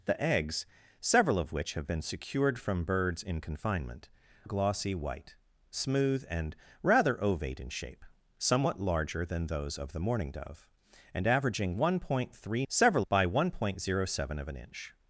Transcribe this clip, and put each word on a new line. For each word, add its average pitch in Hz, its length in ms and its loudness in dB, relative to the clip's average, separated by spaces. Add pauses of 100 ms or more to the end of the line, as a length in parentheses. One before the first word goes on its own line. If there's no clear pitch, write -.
The - 160 0
eggs, 98 440 0 (340)
several 180 380 4
of 80 160 0
which 76 200 -2
have 73 140 -4
been 82 140 0
secured 135 580 0
from 92 240 -2
birds 92 400 0
in 85 180 -4
confinement, 76 680 -4 (340)
glossy 98 520 -2
white, 73 400 -6 (360)
smooth, 135 580 0
and 80 260 -2 (280)
rather 165 400 4
ovate 76 380 0
in 62 80 -10
shape, - 360 -10 (340)
somewhat 135 420 2
larger 82 440 0
than 85 220 -2
those 73 300 -4
of 71 160 -8
the 80 60 -6
mourning 90 320 -2
dove, - 380 -12 (440)
and 92 140 0
averaging 110 500 2
one 170 220 2
point 127 360 -2
three 117 320 -4
several 180 420 4
by 98 180 4
one 147 240 2
point 98 300 -4
zero 95 240 0
seven 73 340 -4
of 71 100 -6
an 69 80 -8
inch. - 380 -14 (140)